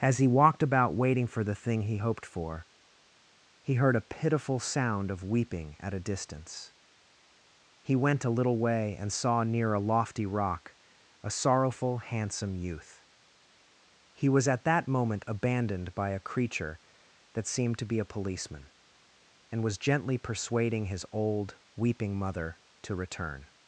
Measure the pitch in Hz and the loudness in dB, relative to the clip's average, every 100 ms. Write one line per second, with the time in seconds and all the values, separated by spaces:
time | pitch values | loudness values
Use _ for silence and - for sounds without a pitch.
0 | 131 127 131 123 156 - 147 131 120 87 | 4 6 6 8 6 6 2 4 4 4
1 | 127 127 120 117 101 101 117 113 104 107 | 2 2 0 0 -2 -2 -2 0 0 0
2 | 113 107 - 92 80 80 - _ _ _ | -2 -2 -6 -6 -6 -6 -12 _ _ _
3 | _ _ _ _ _ _ - 127 135 120 | _ _ _ _ _ _ -2 4 4 4
4 | - - 156 151 - 131 - 147 123 101 | 0 -4 0 0 0 -4 -2 0 0 0
5 | 98 92 95 117 117 87 78 73 98 95 | -2 -6 -2 0 0 -6 -8 -10 -8 -6
6 | 90 95 - 76 80 - - _ _ _ | -6 -6 -8 -12 -14 -16 -18 _ _ _
7 | _ _ _ _ _ _ _ _ - 131 | _ _ _ _ _ _ _ _ 0 2
8 | 143 143 120 117 123 117 117 113 107 90 | 4 2 2 2 2 2 2 2 0 -2
9 | 101 - 127 117 113 117 113 104 104 113 | -6 -2 0 2 2 2 2 2 2 2
10 | 110 - 101 104 98 85 - - - - | 2 -2 -2 0 -2 -4 -10 -20 -20 -20
11 | _ _ 107 - 143 131 131 - 127 123 | _ _ -8 0 4 4 2 0 -2 -4
12 | - 117 104 - 104 92 87 80 - - | -4 -4 -4 -4 -6 -4 -6 -8 -12 -20
13 | _ _ _ _ _ _ _ _ _ _ | _ _ _ _ _ _ _ _ _ _
14 | _ - 139 135 131 127 160 165 - 131 | _ -2 4 4 4 2 2 0 2 0
15 | 117 104 - 107 123 123 117 92 90 101 | 0 -2 -4 -2 0 0 0 -2 -4 -4
16 | 98 98 - - 120 - 78 78 _ - | -2 -4 -4 -2 -2 -2 -8 -10 _ -20
17 | - _ _ 113 104 - 120 117 107 113 | -20 _ _ -6 -4 -2 0 -2 -2 -2
18 | 101 110 98 92 - 73 71 _ _ _ | -2 -4 -4 -6 -8 -12 -16 _ _ _
19 | _ _ _ _ _ 113 110 101 - 143 | _ _ _ _ _ -2 -2 0 0 0
20 | 98 127 - 107 - 117 117 110 98 92 | 0 -4 -4 -8 -2 0 2 0 -2 -6
21 | - 107 107 104 101 - _ - 117 113 | -6 -2 0 0 -4 -10 _ -2 0 0
22 | 104 98 95 87 80 80 _ _ - 95 | -2 -2 -4 -4 -6 -8 _ _ -8 -6
23 | 90 - 82 69 71 _ | -6 -6 -8 -8 -16 _